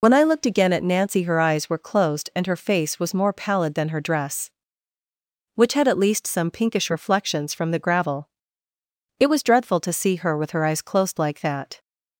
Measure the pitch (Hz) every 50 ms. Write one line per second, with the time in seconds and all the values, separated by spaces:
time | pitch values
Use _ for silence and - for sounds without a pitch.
0 | - 226 254 285 302 320 320 302 - 240 190 - 190 180 175 - - 180 180 185
1 | 196 196 - 196 175 175 165 160 160 160 156 151 - - 165 160 - - - 208
2 | 185 156 147 147 - - _ 180 180 190 180 - - - 202 180 156 151 - -
3 | 175 170 - 185 196 202 196 - - - 202 190 170 156 151 165 156 160 160 156
4 | 147 - 165 151 139 143 - - - - _ _ _ _ _ _ _ _ _ _
5 | _ _ _ _ _ _ _ _ _ _ _ - 233 254 - 285 294 262 196 -
6 | 196 202 214 - - - - 180 170 170 - - 220 226 - 202 - - 170 156
7 | - - 196 202 _ - - 151 147 147 - - 170 165 170 160 - 180 175 180
8 | 175 151 139 143 147 _ _ _ _ _ _ _ _ _ _ _ _ _ _ _
9 | _ _ _ _ 269 285 311 285 - - 233 254 247 - 190 170 - 180 165 -
10 | - 196 185 160 - 175 151 151 156 - - 165 156 156 156 - - - - 196
11 | 190 185 - - 160 147 147 - - 156 143 139 135 _ - - _ _ _ _
12 | _ _ _